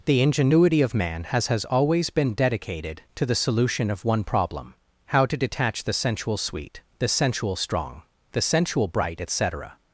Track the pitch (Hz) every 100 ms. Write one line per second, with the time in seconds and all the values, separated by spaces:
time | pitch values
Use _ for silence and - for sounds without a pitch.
0 | - 131 139 147 135 156 175 160 127 113
1 | 85 82 85 123 - 113 - 127 147 170
2 | 165 - 135 104 131 113 - 82 80 80
3 | _ - 127 117 - 113 120 - 110 101
4 | 110 113 104 113 90 - - - _ _
5 | - 143 131 135 123 - 120 - - -
6 | 127 107 - 104 - - - - _ _
7 | 123 - 139 - 104 92 - 87 67 78
8 | _ _ _ 123 - 165 175 143 98 107
9 | 87 82 85 - 95 - 65 - _